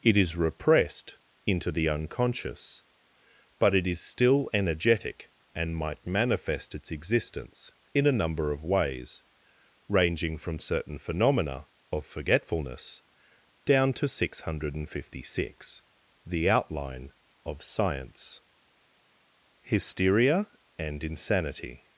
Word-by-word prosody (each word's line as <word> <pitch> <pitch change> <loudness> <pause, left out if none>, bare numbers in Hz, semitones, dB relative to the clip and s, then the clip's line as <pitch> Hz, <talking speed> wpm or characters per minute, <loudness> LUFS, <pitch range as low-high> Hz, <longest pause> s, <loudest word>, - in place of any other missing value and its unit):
It 110 -3 +6
is 90 -4 +4
repressed 85 -2 +2 0.3
into 90 -4 +1
the 80 -1 +1
unconscious, 120 +12 -2 0.8
but 100 - +6
it 95 -2 +4
is 90 -2 -1
still 135 +3 +3
energetic 100 +3 +1 0.2
and 80 0 -3
might 80 0 -5
manifest 105 +6 0
its - - -10
existence 90 +10 -3 0.2
in 140 +1 +4
a 140 -4 +5
number 80 -5 0
of 75 +1 -9
ways, 75 -9 -1 0.7
ranging 85 -5 +2
from 80 +1 -6
certain - - -3
phenomena 65 -3 +1 0.3
of 75 -2 -3
forgetfulness 70 -3 -1 0.6
down 135 -1 +6
to 145 - -1
six 135 - -1
hundred 75 -2 -4
fifty - - -5
six - - -11 0.4
The 85 -1 +1
Outline 70 -3 0 0.3
of - - -8
Science 65 -3 -3 1.2
hysteria 120 - +3 0.3
and 75 -1 -5
insanity. 80 -5 -2
85 Hz, 110 wpm, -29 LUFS, 75-105 Hz, 1.2 s, It